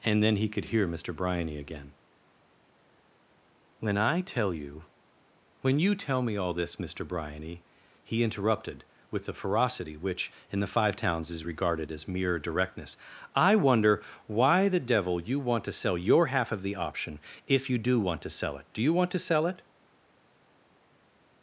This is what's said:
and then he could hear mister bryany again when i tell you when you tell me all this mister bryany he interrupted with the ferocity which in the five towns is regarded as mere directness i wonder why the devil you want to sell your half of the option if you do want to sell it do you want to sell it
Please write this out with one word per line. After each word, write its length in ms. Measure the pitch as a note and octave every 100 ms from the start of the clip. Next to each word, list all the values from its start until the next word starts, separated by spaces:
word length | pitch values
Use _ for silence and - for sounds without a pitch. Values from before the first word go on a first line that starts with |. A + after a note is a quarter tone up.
and 200 | A2+ G#2+
then 140 | G#2+ G#2
he 120 | G#2+
could 160 | G#2
hear 220 | F#2 A2+ F#2
mister 260 | E2 -
bryany 440 | D#2+ F#2 F2+ E2 D2
again 360 | C#2 D2+ C#2+ - _ _ _ _ _ _ _ _ _ _ _ _ _ _ _ _ _ _
when 220 | G#2+ G2+
i 220 | A2+ E3+
tell 300 | F3+ B2 G2+
you 340 | E2 C#2+ D2+ - _ _ _ _ _ _ _
when 160 | C3+ C#3+
you 160 | F#3+
tell 300 | G3+ - C3
me 120 | B2
all 200 | G#2 F2+
this 240 | E2+ E2 -
mister 240 | E2+ -
bryany 600 | D#2 E2+ D2+ D2+ D#2+ E2+ _ _ _ _
he 200 | - A2+
interrupted 600 | A#2 - G#2 G#2+ - C#2 - _ _
with 160 | G#2 -
the 60 |
ferocity 600 | - G2 G#2 B2 - F2
which 380 | D#2 F#2 F2 - - -
in 100 | G2+
the 140 | G2
five 220 | A#2+ G#2+
towns 340 | G2 G2 E2 D#2
is 160 | E2
regarded 480 | E2 D#2+ F2+ D#2+ D#2
as 160 | D#2 -
mere 320 | F#2 F#2 E2+
directness 560 | E2+ E2 F#2 - - - - - -
i 220 | C3+ E3+ G#3+
wonder 440 | C#3 A#2 G#2+ G2+ - -
why 440 | - G#2+ C3 F3+ G3
the 100 | F3
devil 400 | B2 A2+ F2+ F2
you 180 | E2+ C#3+
want 280 | B2+ A#2
to 80 | -
sell 240 | - A2 F2
your 300 | F#2 D3 D#3
half 260 | C3+ A#2+
of 80 | G#2
the 160 | F#2+ F#2+
option 420 | D#2+ - - D2+ - -
if 240 | - C3+ C3+
you 80 | B2
do 220 | A#2 B2
want 220 | F#2+ D#2+
to 80 | D#2
sell 260 | - E2
it 120 | C#2 -
do 100 | -
you 120 | B2+
want 180 | E3+ F3+
to 80 | F#3
sell 280 | - D#3 E3
it 160 | F#3 - _ _ _ _ _ _ _ _ _ _ _ _ _ _ _ _ _